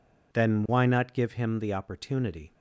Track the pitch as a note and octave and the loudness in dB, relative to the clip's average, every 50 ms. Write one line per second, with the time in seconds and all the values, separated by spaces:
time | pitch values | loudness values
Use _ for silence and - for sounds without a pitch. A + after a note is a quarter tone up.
0 | _ _ _ _ _ _ _ A#2 A2+ A2 A2 G#2+ G#2 G#2+ A#2+ B2 B2 B2 B2+ B2 | _ _ _ _ _ _ _ 2 2 4 4 2 0 0 2 2 4 4 4 2
1 | B2 - _ C3 A#2+ A2+ - A#2+ A#2+ A2+ A2 A2 A2 G#2 G2 F#2+ - - G2 - | 0 -2 _ -2 -2 -2 -2 -6 -4 -4 -4 -4 -4 -4 -4 -4 -6 -8 -14 -14
2 | - - C#3 C3 B2+ G#2 D#2+ E2 D2+ - _ _ | -8 -6 -4 -2 -2 -4 -6 -10 -16 -18 _ _